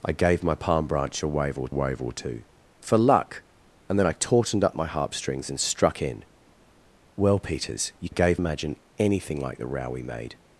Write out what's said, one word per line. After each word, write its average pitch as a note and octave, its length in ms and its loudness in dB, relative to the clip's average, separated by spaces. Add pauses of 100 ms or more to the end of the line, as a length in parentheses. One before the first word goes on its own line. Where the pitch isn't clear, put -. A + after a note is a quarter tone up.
I - 80 -2
gave F2 320 4
my E2 120 2
palm D#2+ 320 0
branch C#2+ 340 -2
a D#2+ 60 -2
wave D2 300 -2
or B1+ 120 -6
wave C2+ 320 -2
or A#1+ 120 -6
two, A1+ 300 -10 (360)
for - 180 2
luck, A#2 460 2 (460)
and G2 100 2
then F#2+ 80 6
I D#2+ 60 2
tautened A2 500 2
up - 120 2
my D#2+ 120 -2
harp D2+ 280 -4
strings C2+ 340 -6
and C#2 100 -6
struck - 420 0
in. A#1+ 240 -6 (920)
Well, G2+ 220 6
Peters, - 600 -6
you F2 100 -8
gave F2+ 320 4
imagine D#2 400 -2 (220)
anything F#2+ 440 2
like C2 160 -6
the A#1+ 80 -8
row B1+ 240 -6
we B1+ 140 -8
made. A#1 320 -10 (240)